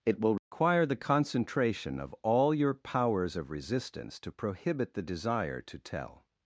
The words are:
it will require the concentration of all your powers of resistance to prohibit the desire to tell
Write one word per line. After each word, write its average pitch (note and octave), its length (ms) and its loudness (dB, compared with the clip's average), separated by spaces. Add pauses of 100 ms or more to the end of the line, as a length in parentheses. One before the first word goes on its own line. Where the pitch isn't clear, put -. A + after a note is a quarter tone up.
it A2 160 2
will A2 140 4
require E3+ 540 2
the C3+ 80 0
concentration A#2+ 1040 0
of C#2 240 -8
all C3 320 4
your C#3+ 180 2
powers A2 640 0
of D2 160 -6
resistance D2+ 720 -6
to - 100 -8
prohibit A#2+ 640 -4
the G2+ 80 -4
desire E2+ 580 -2
to - 160 -16
tell - 480 -10 (200)